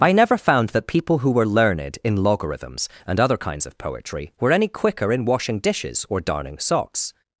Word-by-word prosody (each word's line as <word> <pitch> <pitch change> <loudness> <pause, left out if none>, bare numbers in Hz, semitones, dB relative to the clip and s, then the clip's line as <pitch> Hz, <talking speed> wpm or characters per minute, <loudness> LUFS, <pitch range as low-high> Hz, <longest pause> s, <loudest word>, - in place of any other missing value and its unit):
I - - +7
never 230 +5 +6
found 120 - +3
that 115 - -1
people 165 -1 +1
who 135 - +1
were 120 -3 +3
learned 100 -10 +1
in 105 -5 0
logarithms 100 -11 -2 0.2
and - - -2
other - - +4
kinds 75 0 -5
of - - -18
poetry 70 - -9
were 125 - +3
any 200 +6 +4
quicker 215 - -1
in 125 -1 0
washing 120 -3 0
dishes 210 0 -2
or 95 -3 -1
darning 75 -3 -5
socks. - - -1
115 Hz, 195 wpm, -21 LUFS, -, 0.2 s, I